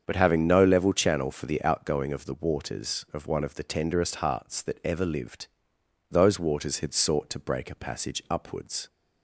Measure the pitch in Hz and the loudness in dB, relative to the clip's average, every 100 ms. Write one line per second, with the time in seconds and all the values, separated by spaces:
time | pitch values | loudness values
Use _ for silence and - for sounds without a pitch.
0 | - 87 90 82 82 90 95 92 95 92 | -4 4 6 6 6 6 8 6 4 2
1 | 95 76 67 - 67 76 80 78 - 73 | 2 0 -2 -6 -4 -2 0 -2 -2 -2
2 | 69 71 - 69 82 73 - 50 58 - | -2 -6 -8 -6 -2 -4 -6 -10 -8 -10
3 | - 76 78 78 73 - 76 82 82 87 | -10 -12 -4 -2 -2 -8 -6 -2 0 0
4 | 85 - 78 57 - - - - 80 85 | 0 0 -2 -2 -6 -8 -8 -4 -4 -2
5 | 90 76 60 - - _ _ _ _ _ | -2 -2 -6 -14 -20 _ _ _ _ _
6 | _ 85 98 92 82 73 73 - 71 - | _ 6 6 4 -2 -2 -2 -4 -4 -2
7 | - 76 - - - 64 - - - 58 | 0 0 -2 -12 -4 -6 -6 -12 -10 -8
8 | - 67 _ 85 - - - - - _ | -8 -8 _ -6 -4 -12 -8 -12 -12 _
9 | _ _ | _ _